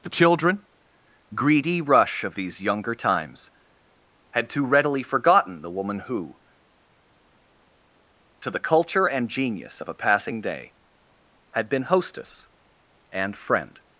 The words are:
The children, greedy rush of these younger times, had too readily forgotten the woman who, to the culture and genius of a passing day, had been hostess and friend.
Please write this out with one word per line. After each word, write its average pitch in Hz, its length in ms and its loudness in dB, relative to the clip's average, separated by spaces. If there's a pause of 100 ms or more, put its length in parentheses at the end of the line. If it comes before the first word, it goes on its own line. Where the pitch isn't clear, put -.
The 170 60 -10
children, 170 540 4 (720)
greedy 151 460 2
rush 135 420 4
of 95 120 -6
these 92 280 -8
younger 104 340 -2
times, 80 560 -4 (800)
had 117 180 -2
too 143 160 -2
readily 139 380 2
forgotten 131 580 2
the 85 100 -10
woman 98 280 -4
who, 92 400 -8 (2000)
to 175 100 -6
the - 100 -4
culture 170 460 2
and 123 220 -2
genius 107 540 -4
of - 80 -8
a 82 60 -8
passing 110 460 0
day, 80 340 -8 (800)
had 110 140 -2
been 131 160 -2
hostess - 640 -2 (640)
and 95 240 -4
friend. 87 440 -4 (200)